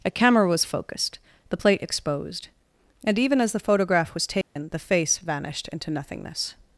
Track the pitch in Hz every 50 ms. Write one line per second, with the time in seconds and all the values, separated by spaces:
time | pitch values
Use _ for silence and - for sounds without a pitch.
0 | _ 175 _ - 226 247 240 226 202 175 170 160 - - - - - - - -
1 | - - - - _ _ _ _ _ _ - - - 208 196 - - - - -
2 | - 156 143 143 - - 175 - - - _ _ _ _ _ _ _ _ _ _
3 | - 220 208 220 254 269 285 262 233 214 - 208 - - 208 196 196 180 185 170
4 | 160 - - 165 - - - 196 - _ _ 143 147 160 - 156 - - 196 175
5 | 160 - - - 175 170 151 143 139 - - - - - - 160 - - 156 139
6 | 139 - - - - - 165 - - - - - - _ _